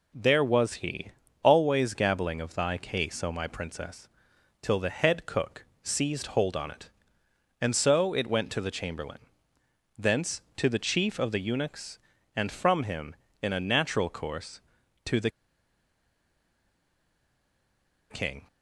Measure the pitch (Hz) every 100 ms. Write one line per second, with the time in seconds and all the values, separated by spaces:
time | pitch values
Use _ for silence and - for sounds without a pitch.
0 | _ 123 117 151 135 120 117 - 85 -
1 | - _ _ _ 131 160 151 139 123 104
2 | 101 95 87 80 80 - 87 87 - -
3 | 78 - 87 85 82 - 85 - 85 -
4 | - _ _ _ _ _ - 98 92 -
5 | 156 170 - 107 - - - _ - -
6 | 143 147 - - 95 80 73 - - _
7 | _ _ _ _ _ _ 120 120 143 151
8 | 190 131 - 113 104 - 95 - 90 78
9 | 76 - _ _ _ _ _ _ _ -
10 | 104 117 180 - _ - 135 113 - 175
11 | 202 - 123 104 95 123 147 - - -
12 | _ _ _ - 104 - 180 180 113 82
13 | 76 - _ _ 104 92 95 127 156 -
14 | 87 - 78 80 - - _ _ _ _
15 | - 117 113 _ _ _ _ _ _ _
16 | _ _ _ _ _ _ _ _ _ _
17 | _ _ _ _ _ _ _ _ _ _
18 | _ - 80 67 - _